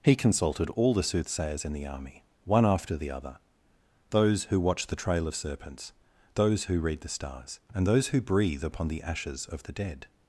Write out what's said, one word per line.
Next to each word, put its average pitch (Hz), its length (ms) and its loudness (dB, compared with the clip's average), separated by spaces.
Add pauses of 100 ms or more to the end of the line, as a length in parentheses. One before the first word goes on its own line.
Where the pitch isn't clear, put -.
He 139 120 8
consulted 85 560 2
all 123 240 2
the 92 80 2
soothsayers 76 600 -2
in 76 100 -6
the 73 120 -6
army 67 380 -12 (200)
one 110 220 6
after 95 320 2
the 73 140 -6
other, 67 260 -10 (720)
those 107 360 4
who 98 140 2
watch 87 280 2
the - 80 -4
trail 85 320 0
of 78 100 -4
serpents, - 560 -10 (440)
those 107 280 2
who 87 160 0
read 80 220 -2
the 82 80 -12
stars, 65 500 -12 (140)
and 92 120 2
those 120 220 4
who 135 140 0
breathe 92 420 0
upon 82 240 -4
the 78 140 -6
ashes 76 440 -8
of 80 180 -10
the - 100 -12
dead. 87 340 -8 (200)